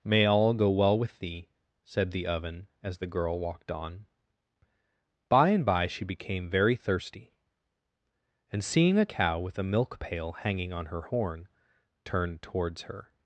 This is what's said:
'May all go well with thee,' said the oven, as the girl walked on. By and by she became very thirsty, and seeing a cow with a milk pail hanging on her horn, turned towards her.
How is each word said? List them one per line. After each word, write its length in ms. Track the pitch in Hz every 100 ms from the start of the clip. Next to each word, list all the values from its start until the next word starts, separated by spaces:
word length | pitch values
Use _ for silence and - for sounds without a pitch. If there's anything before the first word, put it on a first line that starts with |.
'May 220 | - 107
all 280 | 104 104 110
go 160 | 117 104
well 280 | 98 98 107
with 220 | 120 _
thee,' 300 | 90 85 - _ _ _
said 280 | _ - 92
the 140 | 92
oven, 420 | 87 85 82 85 101 _
as 160 | 101 90
the 100 | 92
girl 320 | 87 85 87
walked 320 | 85 82 -
on. 340 | 80 80 92 104 _ _ _ _ _ _ _ _ _ _ _ _
By 200 | 127 165
and 160 | 208
by 220 | 113 90 87
she 160 | -
became 460 | 92 92 - 95 90
very 260 | 95 104
thirsty, 580 | 123 - 92 - - - _ _ _ _ _ _ _ _ _ _ _ _
and 120 | 101
seeing 340 | - 160 170 202
a 80 |
cow 340 | 202 - 90 82
with 180 | 90 -
a 40 |
milk 360 | 95 107 131 -
pail 340 | - 85 82
hanging 400 | - 107 92 90
on 140 | 87 85
her 160 | 85
horn, 440 | - 123 95 82 87 _ _ _ _ _
turned 380 | - 92 87 82
towards 420 | - 92 85 82
her. 280 | - - - _